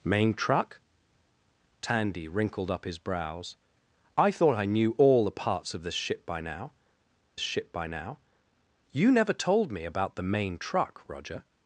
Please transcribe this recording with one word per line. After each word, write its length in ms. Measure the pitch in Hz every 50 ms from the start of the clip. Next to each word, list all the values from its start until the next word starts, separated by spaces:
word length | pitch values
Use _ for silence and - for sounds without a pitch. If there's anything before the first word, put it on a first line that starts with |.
| _
"Main 300 | 85 101 104 110 110 107
truck?" 460 | - - - 131 170 226 _ - - _ _ _ _ _ _ _ _ _ _ _ _ _ _ _ _ _ _ _ _
Tandy 460 | - - 120 113 107 104 87 90 80
wrinkled 420 | 78 82 104 107 98 - - 95 90
up 160 | 95 85 -
his 120 | 92 85
brows. 580 | 85 _ 101 92 87 82 78 80 87 90 - - _ _ _ _ _ _ _ _ _ _ _ _
"I 140 | - 170 202
thought 260 | 196 - 175 151 123
I 80 | 107 101
knew 300 | 98 104 110 110 113 117
all 260 | - 143 139 131 123 107
the 80 | 98
parts 420 | - - - 117 98 85 - - -
of 100 | 90 80
this 100 | 87 -
ship 320 | - - - 107 - _
by 160 | - 85 82
now 300 | 80 82 78 85 113 151 _ _ _ _ _ _ _ _ _ _ _ _ _ -
ship 320 | - - - - - _
by 160 | - 85 82
now. 300 | 80 82 78 78 101 147 _ _ _ _ _ _ _ _ _ _ _ _ _ _ _
You 180 | - 131 185 254
never 220 | 269 233 220 208
told 400 | 180 - - 180 190 226 220 143
me 120 | 107 85 80
about 320 | 82 80 95 95 - _
the 60 | -
main 360 | 90 92 101 104 104 95 87 82
truck, 440 | - - - 190 156 - _ - - -
Roger." 360 | 78 69 71 - - - _ _ _ _ _